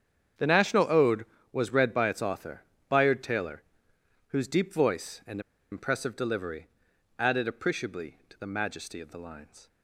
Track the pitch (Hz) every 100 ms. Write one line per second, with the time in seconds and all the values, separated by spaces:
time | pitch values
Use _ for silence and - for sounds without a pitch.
0 | _ _ _ _ 147 175 202 214 160 160
1 | 131 110 110 _ _ 139 110 131 127 120
2 | 110 - 107 90 82 71 _ _ _ 139
3 | 139 131 - 113 85 76 _ _ _ _
4 | _ _ _ 139 127 175 190 156 127 85
5 | - - - 104 - _ _ 101 - 135
6 | 131 107 123 107 90 80 - _ _ _
7 | _ - 123 127 113 110 180 - 110 92
8 | 80 - _ - 101 101 104 80 - 87
9 | 76 87 85 76 73 - - _